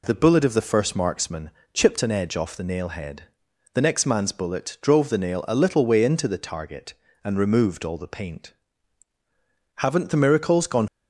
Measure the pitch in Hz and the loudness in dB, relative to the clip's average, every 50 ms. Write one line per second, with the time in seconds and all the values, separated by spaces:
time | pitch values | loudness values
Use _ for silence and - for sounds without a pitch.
0 | - - 113 - - 165 170 160 143 131 113 113 - - - 107 101 - - 101 | -2 -2 0 4 4 6 6 6 2 2 0 0 0 2 0 0 0 0 -2 -2
1 | 90 87 - - - - 87 80 80 78 _ _ _ _ _ - - - 220 - | -2 -2 -2 -4 -6 -6 -6 -10 -10 -12 _ _ _ _ _ 2 2 2 4 2
2 | - 113 107 101 90 82 - 87 80 - - - 90 90 90 92 90 85 - 87 | -2 -2 -2 -2 -4 -4 -4 -4 -4 -6 -6 -8 -6 -4 -4 -4 -4 -6 -8 -10
3 | 76 71 73 - - _ _ _ _ _ _ _ _ _ _ 123 131 160 156 - | -10 -10 -12 -14 -20 _ _ _ _ _ _ _ _ _ _ 2 2 2 2 0
4 | - 139 120 107 98 98 - - 92 85 90 - - - - _ - 143 147 156 | -2 0 0 0 -2 -4 -4 -6 -6 -6 -6 -6 -8 -12 -16 _ 2 4 4 4
5 | 143 131 120 101 92 87 90 90 - - 110 127 170 190 - 156 127 117 113 110 | 4 2 -2 -2 -2 -2 -4 -4 -4 -2 0 0 0 2 2 0 2 4 4 4
6 | 113 127 160 160 - 110 95 87 - - - 80 78 - 73 69 _ - - _ | 4 4 2 0 0 -4 -4 -6 -6 -10 -10 -10 -10 -10 -14 -16 _ -18 -20 _
7 | _ _ _ _ _ 101 98 98 101 101 110 120 117 98 82 - - 80 85 78 | _ _ _ _ _ -4 0 0 2 4 4 4 2 2 0 -4 -8 -8 -8 -8
8 | 80 80 - - 104 87 80 - - - _ _ _ _ _ _ _ _ _ _ | -10 -12 -10 -10 -10 -10 -10 -14 -16 -20 _ _ _ _ _ _ _ _ _ _
9 | _ _ _ _ _ _ _ _ _ _ _ _ _ _ _ - - 135 131 175 | _ _ _ _ _ _ _ _ _ _ _ _ _ _ _ -4 -2 0 0 -2
10 | - - - 151 143 139 151 151 151 - 170 170 170 - - 120 110 104 _ _ | -2 0 0 2 4 4 4 2 2 2 2 0 0 0 0 0 0 -2 _ _
11 | _ | _